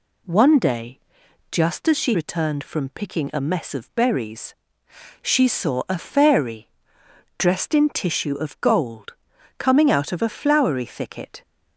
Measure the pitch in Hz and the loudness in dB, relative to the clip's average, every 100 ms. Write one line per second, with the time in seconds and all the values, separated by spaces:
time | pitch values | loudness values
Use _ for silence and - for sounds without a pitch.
0 | _ _ - 170 277 311 143 117 117 - | _ _ 0 4 6 6 4 -2 -8 -16
1 | _ _ _ _ _ - 165 - - 302 | _ _ _ _ _ 0 0 0 0 0
2 | - 202 - 170 156 147 - 156 135 - | 0 -2 -2 -4 -2 -4 -6 -6 -6 -8
3 | - 170 139 147 139 175 - 131 - - | -6 -6 -4 -4 -2 -4 -4 -10 -6 -2
4 | 247 156 110 113 - _ _ _ _ - | 0 0 -4 -10 -18 _ _ _ _ -20
5 | - - - - 254 - - 127 - 185 | -20 -12 -4 2 2 2 -2 -2 -4 -6
6 | - 285 302 214 123 113 _ _ _ _ | -2 2 4 4 0 -8 _ _ _ _
7 | _ - _ _ 175 185 - 302 294 - | _ -20 _ _ -2 0 0 2 2 0
8 | 180 - 156 139 156 - 240 202 120 113 | -4 -4 -6 -6 -8 -2 0 0 -2 -10
9 | - _ _ _ _ _ 262 262 302 151 | -18 _ _ _ _ _ 2 4 4 2
10 | 147 175 226 - 285 302 226 131 120 - | 0 -4 -4 -2 0 2 2 -2 -6 -8
11 | 123 - - - _ _ _ | -10 -8 -14 -18 _ _ _